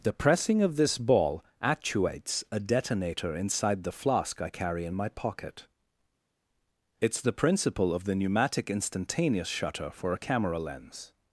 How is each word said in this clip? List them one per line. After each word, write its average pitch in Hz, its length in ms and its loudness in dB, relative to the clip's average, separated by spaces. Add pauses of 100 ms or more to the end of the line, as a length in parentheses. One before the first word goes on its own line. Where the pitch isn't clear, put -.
The 104 100 0
pressing 202 500 4
of 165 140 2
this 151 200 2
ball 92 480 2 (160)
actuates 92 880 0
a 110 80 -2
detonator 98 760 0
inside 98 480 0
the 90 80 -2
flask 117 500 0
I 82 80 -2
carry 85 340 -4
in 85 120 -4
my 98 160 -2
pocket. - 580 -8 (1300)
It's - 220 0
the 120 100 2
principle 104 640 2
of 90 120 -4
the 98 100 0
pneumatic 104 520 2
instantaneous 101 800 -2
shutter 76 440 -6
for 90 200 -4
a 90 60 -2
camera 104 400 -2
lens. 71 560 -10 (200)